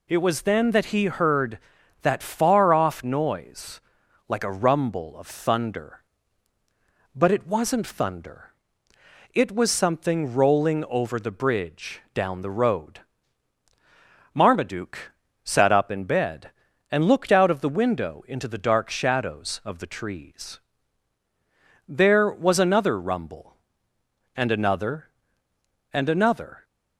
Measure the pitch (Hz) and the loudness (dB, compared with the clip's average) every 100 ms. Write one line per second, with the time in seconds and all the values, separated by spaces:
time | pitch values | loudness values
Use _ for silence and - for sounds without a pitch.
0 | _ 175 180 156 - 208 233 214 - 208 | _ 0 0 0 0 2 2 0 0 -2
1 | 196 - 165 143 127 110 _ _ _ _ | -2 0 0 0 -2 -8 _ _ _ _
2 | 147 131 - - 165 202 190 160 160 - | -2 -2 -8 0 4 6 6 4 2 -2
3 | 123 139 156 95 62 - - - _ _ | -4 -2 -2 -4 -10 -20 -18 -20 _ _
4 | _ _ _ 107 101 95 123 143 131 95 | _ _ _ -6 -6 0 2 2 0 -4
5 | 80 80 - - - 117 117 95 73 - | -10 -14 -18 -6 -2 0 -2 -8 -14 -20
6 | _ _ _ _ _ _ _ _ _ _ | _ _ _ _ _ _ _ _ _ _
7 | _ 131 175 196 135 214 233 247 190 - | _ 0 2 2 -2 -4 -2 -4 -4 -4
8 | 101 90 - - - _ _ _ _ _ | -4 -4 -16 -20 -20 _ _ _ _ _
9 | _ - _ - 254 202 233 - 180 160 | _ -20 _ 0 0 2 0 2 0 0
10 | - 165 143 120 135 147 156 156 156 123 | -2 -2 -2 2 4 4 2 -2 -2 -2
11 | 120 120 107 98 135 110 85 80 - - | -2 -4 -6 -2 0 0 -4 -12 -16 -16
12 | _ - 95 90 98 98 120 92 76 - | _ -4 -4 -6 -6 0 0 0 -6 -20
13 | _ _ _ _ _ _ _ _ _ _ | _ _ _ _ _ _ _ _ _ _
14 | _ _ _ 139 196 240 110 90 90 - | _ _ _ 4 4 4 -2 -8 -10 -14
15 | - _ _ _ - - 101 101 - 98 | -18 _ _ _ -2 4 6 6 2 -8
16 | 95 170 117 78 - _ _ _ _ 143 | -4 -2 -2 -8 -20 _ _ _ _ 0
17 | 170 262 - 190 190 143 147 156 247 165 | 2 2 4 4 4 2 -2 -2 -2 -2
18 | 92 73 - 131 123 110 117 110 107 - | -4 -8 -12 -10 -8 -4 2 2 0 -2
19 | 135 131 101 76 80 - 110 87 90 - | 0 0 -4 -10 -12 -10 -10 -12 -12 -10
20 | 110 90 71 - - - _ _ _ _ | -10 -10 -14 -20 -18 -20 _ _ _ _
21 | _ _ _ _ _ _ _ _ - 143 | _ _ _ _ _ _ _ _ -12 2
22 | 190 208 208 - 175 185 180 202 190 104 | 4 6 2 2 2 4 4 2 0 -2
23 | 90 90 80 78 - _ _ _ _ _ | -4 -6 -6 -16 -20 _ _ _ _ _
24 | _ _ _ - 120 107 104 95 107 151 | _ _ _ -4 -2 0 0 0 -4 -8
25 | _ _ _ _ _ _ _ _ _ 139 | _ _ _ _ _ _ _ _ _ -4
26 | 139 165 220 202 76 - _ _ _ | -2 2 0 0 -8 -18 _ _ _